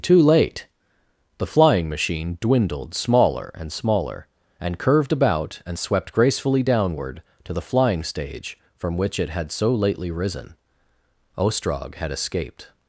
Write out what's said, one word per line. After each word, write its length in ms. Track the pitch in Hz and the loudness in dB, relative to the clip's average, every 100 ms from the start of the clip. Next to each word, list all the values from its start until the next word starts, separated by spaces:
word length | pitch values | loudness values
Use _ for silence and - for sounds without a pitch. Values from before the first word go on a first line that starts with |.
Too 200 | - 180 | 6 6
late! 460 | 147 160 95 - - _ _ _ _ _ _ _ | 8 4 2 -4 -18 _ _ _ _ _ _ _
The 80 | |
flying 420 | 90 151 160 101 80 | 0 4 6 4 0
machine 500 | 73 - 82 82 85 | -4 -4 -4 -4 -4
dwindled 540 | 110 131 95 71 67 | 0 2 2 -4 -8
smaller 560 | - - 123 92 64 50 | -6 2 4 4 2 -10
and 180 | - 80 | -12 -10
smaller, 560 | - 113 104 69 50 - _ _ _ | -6 0 0 -2 -8 -16 _ _ _
and 200 | 87 87 | -6 -2
curved 320 | - 151 139 | 2 2 2
about 500 | 143 135 78 76 - | 2 2 0 -4 -10
and 140 | - 85 | -10 -8
swept 340 | - 98 - | 0 -2 0
gracefully 500 | - 127 - 135 135 | 2 2 2 0 0
downward 600 | 127 117 95 76 67 82 _ _ | 2 2 2 -2 -6 -10 _ _
to 80 | - | -6
the 100 | 90 | -6
flying 420 | - 123 127 87 | 0 2 2 0
stage 540 | 78 - 71 58 - - _ _ | -4 -6 -8 -10 -14 -18 _ _
from 200 | 87 85 | -4 -2
which 240 | 98 - | -2 -2
it 100 | 80 | -4
had 220 | 85 78 | -4 -6
so 220 | - 107 | -2 0
lately 360 | 123 101 - 90 | 2 0 -2 -6
risen. 460 | 82 98 78 - - _ _ _ _ _ _ _ - | -4 -4 -6 -12 -20 _ _ _ _ _ _ _ -2
Ostrog 580 | 101 - 92 69 - - | -2 0 -4 -6 -8 -8
had 160 | 78 | -6
escaped. 580 | 71 - 90 71 - - _ | -6 -6 -6 -6 -12 -20 _